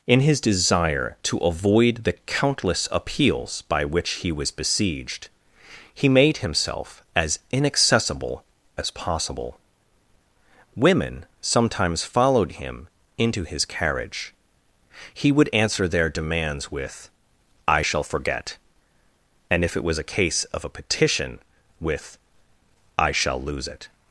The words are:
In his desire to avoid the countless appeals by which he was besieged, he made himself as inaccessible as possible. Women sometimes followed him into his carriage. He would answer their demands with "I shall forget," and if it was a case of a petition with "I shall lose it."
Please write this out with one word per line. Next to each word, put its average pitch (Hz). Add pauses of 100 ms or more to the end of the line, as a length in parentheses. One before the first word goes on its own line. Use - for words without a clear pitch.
In 127
his 147
desire 85
to -
avoid 104
the 90
countless -
appeals 80
by 73
which 78 (100)
he 90
was 73
besieged, 71 (640)
he -
made 135
himself - (100)
as 80 (120)
inaccessible 107 (340)
as -
possible. 65 (1160)
Women 98 (140)
sometimes 101
followed 120
him 64 (300)
into 113
his 80
carriage. - (800)
He -
would 143
answer 107
their 82
demands 78
with - (580)
"I 76
shall 73
forget," 69 (880)
and 87
if 85
it -
was 80
a 76
case 87
of -
a 78
petition - (420)
with 78 (800)
"I 76
shall 65
lose 69
it." - (220)